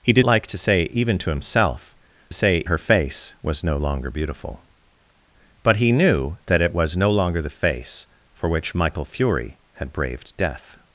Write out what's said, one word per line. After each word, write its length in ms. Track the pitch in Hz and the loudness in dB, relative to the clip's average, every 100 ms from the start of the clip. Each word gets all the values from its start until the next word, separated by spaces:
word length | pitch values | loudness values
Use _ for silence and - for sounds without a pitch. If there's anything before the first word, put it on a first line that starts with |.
He 120 | - | 4
did 120 | 120 | 4
like 240 | 127 113 - | 4 2 0
to 100 | - | -4
say 300 | - 95 85 | 2 2 2
even 260 | 117 117 92 | -2 0 0
to 100 | - | -2
himself 640 | 73 - 120 95 62 - _ _ _ _ | -4 0 2 0 -2 -14 _ _ _ _
say 300 | - 104 85 - | 0 2 2 0
her 120 | 80 | -2
face 580 | - 107 69 - - - | 2 0 2 -4 -6 -6
was 220 | 80 78 | -6 -2
no 140 | 85 73 | -2 -2
longer 340 | 73 67 65 | -2 -4 -6
beautiful 540 | 71 76 73 - - _ _ _ _ _ _ _ _ _ _ 117 | -6 -6 -8 -12 -14 _ _ _ _ _ _ _ _ _ _ 0
but 120 | 107 | 2
he 140 | 120 | 4
knew 460 | 123 180 82 67 82 - | 4 4 2 -2 -8 0
that 160 | 87 | 2
it 140 | 85 85 | 2 0
was 200 | 80 87 | 0 2
no 140 | 101 | 2
longer 320 | 104 90 85 | 2 0 -2
the 80 | 76 | -6
face 560 | - 87 62 60 - - _ _ _ | -2 -2 -2 -6 -10 -10 _ _ _
for 120 | 82 | -2
which 280 | 82 - 87 | -2 -2 -2
Michael 280 | 82 - | -2 -2
Furey 540 | 71 - 127 73 57 - _ - | -10 -2 0 0 -4 -16 _ -12
had 140 | 67 | -10
braved 460 | 78 67 62 - - | -6 -6 -6 -14 -6
death. 400 | 87 64 - - _ | -6 -6 -18 -20 _